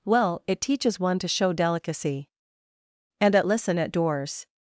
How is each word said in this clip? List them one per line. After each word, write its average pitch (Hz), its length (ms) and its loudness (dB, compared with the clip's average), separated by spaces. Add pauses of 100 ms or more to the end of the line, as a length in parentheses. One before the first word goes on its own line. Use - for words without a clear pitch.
Well, 202 440 2
it 190 140 -2
teaches 262 380 0
one 180 200 0
to 180 80 -6
show 185 260 0
delicacy!" 160 760 -4 (880)
"And 202 160 4
at 190 120 4
listen 190 320 0
at 160 140 -2
doors!" 156 540 -2 (180)